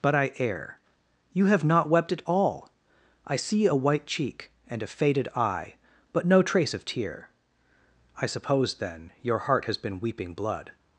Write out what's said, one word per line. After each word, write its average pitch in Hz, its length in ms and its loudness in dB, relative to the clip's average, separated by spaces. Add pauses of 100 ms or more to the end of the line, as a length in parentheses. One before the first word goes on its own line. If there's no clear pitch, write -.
But 147 140 2
I 135 240 2
err: 101 400 -6 (520)
you 196 140 2
have 190 180 4
not 156 260 4
wept 160 220 2
at 170 140 -4
all! 175 440 0 (580)
I 143 80 -2
see 214 300 0
a 160 100 4
white 143 320 0
cheek - 440 -6 (180)
and 113 140 -6
a 107 40 -6
faded 143 500 0
eye, 95 400 -2 (360)
but 170 140 0
no 185 160 6
trace 180 320 0
of 98 100 -8
tear. - 460 -8 (920)
I 135 60 0
suppose, 131 500 0
then, 82 360 -10 (100)
your 117 180 0
heart 131 260 0
has 107 120 -4
been 98 220 -6
weeping 98 340 -6
blood?" 95 380 -6 (260)